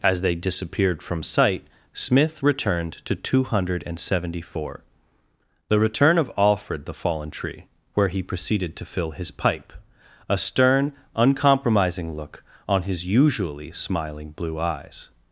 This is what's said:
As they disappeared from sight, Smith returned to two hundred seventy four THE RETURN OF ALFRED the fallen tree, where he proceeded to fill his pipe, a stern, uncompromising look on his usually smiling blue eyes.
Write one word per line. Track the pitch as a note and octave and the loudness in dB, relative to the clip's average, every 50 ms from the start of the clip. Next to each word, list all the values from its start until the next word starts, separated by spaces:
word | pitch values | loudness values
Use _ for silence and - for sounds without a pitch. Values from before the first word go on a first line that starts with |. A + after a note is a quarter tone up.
| - | 4
As | F#2+ F#2+ F2+ | 2 2 2
they | F#2 F#2 F2 | 0 0 0
disappeared | E2+ F2+ F#2+ - - F#2 E2 - - G2 F#2 F2 D#2 | 0 -2 -2 -2 -2 -4 -4 -2 0 0 0 0 -2
from | - - F2+ E2 | -4 -4 -4 -4
sight, | D#2+ - - - C3 G#2+ F#2+ F2+ - _ _ _ _ _ _ | -2 0 2 4 4 2 2 -2 -8 _ _ _ _ _ _
Smith | - - - B2+ C3+ D3+ D#3 D#3 - | -6 0 2 4 4 4 2 -2 0
returned | C#3 C#3+ C3+ C#3 - G#2 F2+ E2+ E2+ E2 - - _ | 0 0 0 0 0 0 0 0 -2 -6 -8 -12 _
to | - G#2 | -4 -4
two | - - - - C3 C3 | -4 -2 0 0 0 2
hundred | - A#2 G2+ F#2 F2+ F2+ F2 - - E2+ F2 | 2 0 0 0 0 -2 -4 -4 -6 -8 -6
seventy | - - F#2+ F2 F2 E2+ E2 E2+ E2+ - | -4 -2 -2 -2 -2 -4 -6 -8 -10 -6
four | - D#2+ D2+ C#2+ C#2 - _ _ _ _ _ _ _ _ _ _ _ _ _ _ _ _ _ _ | -6 -6 -6 -6 -10 -14 _ _ _ _ _ _ _ _ _ _ _ _ _ _ _ _ _ _
THE | A2 G#2+ | 2 4
RETURN | G#2+ G#2+ - - C#3 D#3 F3 F3 | 4 2 2 4 4 4 4 2
OF | C#3+ - - | 0 -2 0
ALFRED | - G2+ G#2 G#2 F#2+ - - E2+ D2+ D2 | 4 4 4 4 2 -2 -8 -8 -8 -6
the | - D#2 | -10 -12
fallen | - - F2+ D#2+ D#2 D2+ D#2 | -2 -2 -2 -2 -2 -4 -8
tree, | - - - D#2 - - - _ _ _ _ _ _ | -8 -6 -8 -8 -8 -10 -16 _ _ _ _ _ _
where | G#2 G2+ F#2 | 0 0 2
he | E2+ F#2+ | 0 -4
proceeded | F2+ - F#2 F2 - - G#2+ G2 F#2 D#2+ D2+ | -4 -4 -6 -6 -2 -2 0 0 0 -4 -6
to | - F2 | -10 -12
fill | - - F#2 E2+ D#2+ | -6 -4 -4 -4 -4
his | D#2 F#2+ F2+ - | -4 -6 -8 -8
pipe, | - - - A#2 E2+ D#2 - - - - - _ _ _ _ - - _ - - | -6 -2 -2 0 0 -2 -10 -18 -20 -20 -20 _ _ _ _ -20 -20 _ -4 -2
a | G2+ F#2 | 0 0
stern, | - - - - B2+ B2+ C3+ C3+ C#3 C#3+ C#3 - _ _ _ | 0 -2 2 4 4 4 4 4 2 -2 -4 -10 _ _ _
uncompromising | - A#2+ C3+ C#3 C#3 - C#3+ C#3 C3+ - A#2+ A2 G#2 F#2 F2+ E2+ F#2 E2+ E2 D#2 | 2 2 2 2 4 4 4 4 4 2 2 2 4 2 2 0 -4 -6 -6 -6
look | D#2 D2+ D2 - - _ _ - - _ - | -8 -8 -10 -12 -20 _ _ -20 -14 _ 0
on | G2+ F#2+ E2+ | 0 0 2
his | G2 F#2+ E2+ F2 | -2 -4 -4 -2
usually | F2+ G2+ B2 C#3+ D#3 A2+ - F#2+ D#2 D2 D2 D2+ D2+ | 2 4 4 4 4 2 0 -4 -4 -4 -8 -10 -10
smiling | - - - - F#2+ E2 D#2 D#2 D2+ D2+ D#2 D#2 | -8 -8 -4 -2 -2 -2 -2 -4 -8 -8 -10 -12
blue | D#2 - F2 E2 D#2+ D#2 | -8 -6 -6 -4 -2 -2
eyes. | E2 E2+ D#2+ C#2+ - - - - - - _ _ _ _ | -2 -2 -2 -4 -10 -16 -18 -20 -20 -20 _ _ _ _